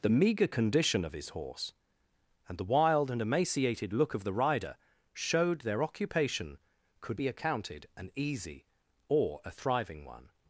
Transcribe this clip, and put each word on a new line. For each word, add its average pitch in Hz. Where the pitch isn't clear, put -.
The 107
meagre 196
condition 113
of 76
his 76
horse, -
and -
the 95
wild 147
and 120
emaciated 123
look 127
of 104
the 98
rider, 110
showed 170
their 110
occupation 147
could 110
be 135
accounted 117
an 92
easy 110
or 104
a -
thriving 98
one. 62